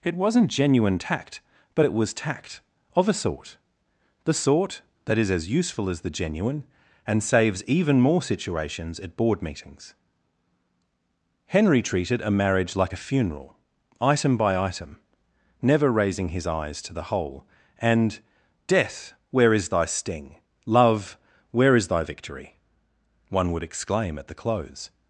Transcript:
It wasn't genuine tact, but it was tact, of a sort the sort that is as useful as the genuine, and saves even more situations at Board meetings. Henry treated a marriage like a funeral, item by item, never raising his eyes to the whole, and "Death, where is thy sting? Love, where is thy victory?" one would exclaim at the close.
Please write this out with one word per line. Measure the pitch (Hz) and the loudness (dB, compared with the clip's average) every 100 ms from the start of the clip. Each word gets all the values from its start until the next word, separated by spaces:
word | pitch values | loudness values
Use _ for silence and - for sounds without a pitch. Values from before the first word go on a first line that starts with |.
It | 170 | -4
wasn't | 175 202 240 180 | -2 2 4 4
genuine | - 143 127 104 92 | 2 4 4 4 0
tact, | - 160 - - _ _ _ | -2 -6 -6 -20 _ _ _
but | - | 0
it | 147 | 2
was | 107 107 | 2 -2
tact, | - 151 127 - - _ _ _ | -4 -8 -8 -12 -20 _ _ _
of | 175 190 | 0 0
a | |
sort | - 104 69 - - _ _ _ _ _ _ | 0 -4 -6 -14 -20 _ _ _ _ _ _
the | - | -4
sort | 156 - 151 190 - _ _ | 0 2 2 0 -8 _ _
that | - 110 | -2 0
is | 104 | 2
as | 92 80 | 0 0
useful | 151 175 - 95 | -2 -2 -4 -4
as | 87 | -4
the | 92 | -6
genuine, | 76 82 78 107 147 - _ _ _ - | -6 -6 -4 -4 -6 -10 _ _ _ -2
and | 107 | -2
saves | - 123 110 92 | 2 4 4 0
even | - 156 156 135 | 0 0 4 4
more | 127 175 | 4 2
situations | - 95 - 82 78 - 82 82 | -2 -6 -4 -6 -6 -8 -10 -10
at | 92 - | -12 -2
Board | 117 95 | 0 0
meetings. | 82 73 - 71 - _ _ _ _ _ _ _ _ _ _ _ _ _ _ _ _ | -4 -10 -18 -20 -20 _ _ _ _ _ _ _ _ _ _ _ _ _ _ _ _
Henry | 190 214 131 | 4 6 4
treated | - 92 87 127 | 2 -2 0 -2
a | 104 | 0
marriage | 101 101 95 87 | 2 4 2 0
like | 95 92 | 0 -2
a | - | -2
funeral, | - 135 101 73 69 _ _ _ _ _ | -4 0 0 -4 -14 _ _ _ _ _
item | 127 147 143 117 | 0 2 0 2
by | 104 92 | 2 2
item, | 95 - 78 - _ _ _ _ _ _ | -2 -6 -14 -18 _ _ _ _ _ _
never | 120 151 143 | 2 4 4
raising | 110 101 92 90 | 2 0 0 -4
his | 87 82 | -4 -4
eyes | 80 76 76 | -4 -6 -10
to | - | -12
the | 82 | -12
whole, | 80 101 76 67 _ _ _ _ | -6 -6 -6 -12 _ _ _ _
and | 117 113 113 - _ _ _ _ - | 0 2 2 -4 _ _ _ _ 0
"Death, | 185 127 - - _ _ | 0 0 -8 -20 _ _
where | 131 120 | 4 4
is | 110 90 | 4 2
thy | 90 82 | 0 0
sting? | - - 80 69 - _ _ - | -4 -6 -10 -12 -20 _ _ 0
Love, | 117 120 110 98 - _ _ _ | 4 4 2 -6 -20 _ _ _
where | 113 135 123 | 2 4 4
is | 95 | 2
thy | 85 | -2
victory?" | 80 73 - 67 67 _ _ _ _ _ _ _ _ | -2 -10 -14 -14 -16 _ _ _ _ _ _ _ _
one | 95 90 | -2 0
would | 82 | -2
exclaim | 80 - - 101 101 76 | -6 -10 -4 -4 -4 -8
at | - | -12
the | - | -8
close. | 117 107 73 - - _ | -6 -4 -8 -16 -20 _